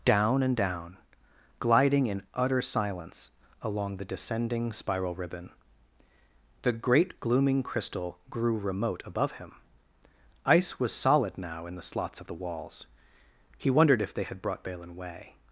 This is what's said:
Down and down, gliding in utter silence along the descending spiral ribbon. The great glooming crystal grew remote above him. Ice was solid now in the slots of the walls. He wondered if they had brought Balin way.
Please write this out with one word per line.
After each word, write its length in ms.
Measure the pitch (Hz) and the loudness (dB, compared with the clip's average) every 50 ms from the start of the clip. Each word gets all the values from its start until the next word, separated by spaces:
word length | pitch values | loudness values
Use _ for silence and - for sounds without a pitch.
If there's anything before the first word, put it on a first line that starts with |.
| - | 6
Down 380 | 127 110 101 104 110 127 135 | 6 4 6 4 2 2 2
and 160 | 135 131 127 | 2 2 2
down, 400 | 117 101 92 87 85 85 85 92 - - _ _ _ _ _ _ _ _ _ _ _ | 2 0 0 -2 -6 -8 -12 -16 -20 -20 _ _ _ _ _ _ _ _ _ _ _
gliding 480 | - 117 117 120 139 139 139 143 135 | 2 4 6 6 6 4 4 2 2
in 160 | 110 98 98 - _ - | 2 -2 -4 -6 _ -4
utter 280 | 127 127 131 131 127 | -2 0 0 0 0
silence 720 | - - - 120 104 104 95 87 82 - - - - - _ _ - _ - _ | 0 0 -2 0 0 -2 -4 -6 -10 -12 -10 -10 -10 -10 _ _ -20 _ -18 _
along 360 | - 110 101 104 101 98 98 | -6 -4 -4 -2 -4 -4 -6
the 80 | 95 98 | -8 -6
descending 680 | - 95 90 - - 117 113 120 113 120 117 117 117 110 | -6 -4 -4 -2 -2 0 -2 -2 -2 -2 -2 -2 -4 -4
spiral 400 | - - - 95 95 92 90 87 | -4 -4 -2 -2 -2 -2 -4 -4
ribbon. 380 | 90 90 87 - 87 90 - - _ _ _ _ _ _ _ _ _ _ _ _ _ _ _ _ _ _ _ _ _ - | -6 -6 -8 -8 -10 -12 -14 -18 _ _ _ _ _ _ _ _ _ _ _ _ _ _ _ _ _ _ _ _ _ -2
The 80 | 127 | -2
great 480 | 117 117 - 127 123 147 - - - _ | -2 0 2 4 4 4 4 2 -4 _
glooming 420 | - 117 120 131 139 139 135 139 | -2 0 2 4 4 2 2 0
crystal 560 | 123 - - 113 - - - 98 90 90 - _ _ | -2 -2 -4 -4 -4 -2 -4 -4 -6 -6 -8 _ _
grew 300 | - - 117 113 117 113 | -10 -4 -2 0 0 0
remote 460 | 107 101 98 95 95 117 110 90 - - | 0 -2 -4 -2 -2 -2 -2 -4 -6 -10
above 300 | 104 90 107 131 143 - | -8 -2 -2 -2 -2 -4
him. 220 | - 92 85 - - _ _ _ _ _ _ _ _ _ - _ _ _ - _ _ _ | -12 -16 -16 -18 -20 _ _ _ _ _ _ _ _ _ -20 _ _ _ -20 _ _ _
Ice 340 | 131 151 180 180 - - - | 4 4 6 6 2 0 0
was 140 | 127 110 - | 0 2 2
solid 440 | - - 139 143 151 117 92 - | 4 6 6 6 6 4 0 -4
now 280 | - 92 82 82 82 85 | -6 -8 -8 -8 -8 -8
in 100 | 87 90 | -8 -8
the 60 | 90 | -2
slots 400 | - - - 110 90 87 - - | -2 -2 0 0 -4 -4 -6 -10
of 80 | 87 | -10
the 60 | - 87 | -10 -8
walls. 520 | 82 92 87 85 80 78 - - - - _ - _ _ _ _ _ _ _ _ _ _ _ - | -6 -4 -4 -4 -6 -8 -10 -12 -14 -14 _ -20 _ _ _ _ _ _ _ _ _ _ _ -20
He 140 | - - 135 | -2 0 2
wondered 280 | 127 147 160 151 135 107 | 6 6 6 6 6 4
if 140 | 104 - - | 2 -4 -2
they 100 | 107 95 | -6 -4
had 180 | - 95 92 | -4 -8 -6
brought 220 | - 101 95 - - | -4 -6 -6 -4 -8
Balin 300 | 95 90 87 87 87 85 | -10 -10 -8 -10 -12 -12
way. 420 | 90 90 90 85 87 - - - _ _ _ | -10 -10 -10 -12 -14 -16 -18 -20 _ _ _